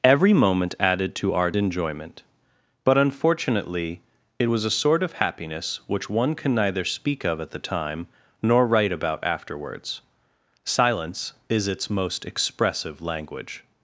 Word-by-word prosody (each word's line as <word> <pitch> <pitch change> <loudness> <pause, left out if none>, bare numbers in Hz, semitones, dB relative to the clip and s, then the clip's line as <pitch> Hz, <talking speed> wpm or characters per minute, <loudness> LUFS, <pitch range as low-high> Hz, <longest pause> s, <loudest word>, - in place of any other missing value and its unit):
Every 140 +11 +8
moment 95 - +3
added 95 -1 +2
to 95 - 0
our 90 -1 +2
enjoyment; 85 -6 -3 0.6
but 135 +1 +6
unfortunately 115 - 0 0.4
it 120 -2 +2
was 115 -2 +1
a 110 - 0
sort 150 - +3
of 180 - -2
happiness 80 -1 -3
which - - -3
one 120 +9 +1
can 135 -4 -1
neither 100 -4 +1
speak 145 - -2
of 80 -1 0
at 80 - -8
the - - -8
time, 80 +1 -5 0.4
nor 120 +2 +5
write 110 -4 +3
about 80 -2 -3
afterwards: 75 0 -5 0.6
silence 110 -9 +1 0.2
is 110 -3 +1
its 95 - -3
most 95 -4 -2
expressive - - -1
language. 80 -2 -8
100 Hz, 145 wpm, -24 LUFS, 85-120 Hz, 0.6 s, Every